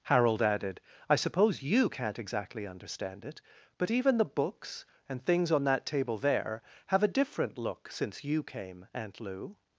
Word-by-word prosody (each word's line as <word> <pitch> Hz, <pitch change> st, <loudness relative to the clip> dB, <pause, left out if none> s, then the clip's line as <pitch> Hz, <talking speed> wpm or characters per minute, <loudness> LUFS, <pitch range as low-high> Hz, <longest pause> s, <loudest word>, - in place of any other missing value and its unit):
Harold 120 Hz, -2 st, +5 dB
added. 105 Hz, -4 st, +1 dB, 0.3 s
"I -, -, +8 dB
suppose 200 Hz, 0 st, +3 dB
you 220 Hz, -, +4 dB
can't 110 Hz, -6 st, -4 dB
exactly 105 Hz, 0 st, -5 dB
understand 95 Hz, +1 st, -8 dB
it, 150 Hz, +3 st, -10 dB, 0.4 s
but 180 Hz, +4 st, 0 dB
even 255 Hz, +1 st, +4 dB
the 220 Hz, -, +5 dB
books, 140 Hz, -, -4 dB, 0.2 s
and 130 Hz, -1 st, -7 dB
things 175 Hz, -1 st, +3 dB
on 145 Hz, -3 st, +4 dB
that 135 Hz, -2 st, +2 dB
table 135 Hz, -6 st, -1 dB
there, 115 Hz, -5 st, 0 dB, 0.3 s
have 190 Hz, +2 st, +3 dB
a -, -, +7 dB
different 280 Hz, +4 st, 0 dB
look -, -, -6 dB
since -, -, -5 dB
you 150 Hz, +1 st, 0 dB
came, 95 Hz, -1 st, -10 dB
Aunt 110 Hz, -1 st, -8 dB
Lou." 110 Hz, -, -8 dB
135 Hz, 170 wpm, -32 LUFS, -, 0.4 s, I